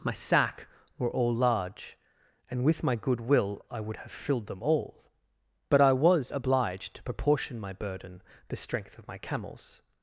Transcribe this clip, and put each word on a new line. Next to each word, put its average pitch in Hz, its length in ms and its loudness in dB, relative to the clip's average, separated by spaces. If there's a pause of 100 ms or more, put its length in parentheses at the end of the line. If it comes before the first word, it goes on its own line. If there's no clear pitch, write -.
My 120 100 -4
sack - 540 0 (300)
were 120 140 -2
all 120 220 2
large, 113 640 0 (520)
and 123 140 -2
with 156 200 2
my 131 120 2
good 117 260 0
will 113 480 2
I 120 100 -6
would 107 180 -6
have - 140 -14
filled 120 360 -4
them 95 160 -8
all; 139 400 -2 (680)
but 143 100 6
I 139 140 8
was 147 380 4
obliged 123 680 -2
to - 80 -18
proportion 131 560 0
my 98 140 -6
burden 92 500 -8 (260)
the 120 80 -4
strength - 400 -6
of 107 100 -18
my - 100 -10
camels. - 640 -8 (220)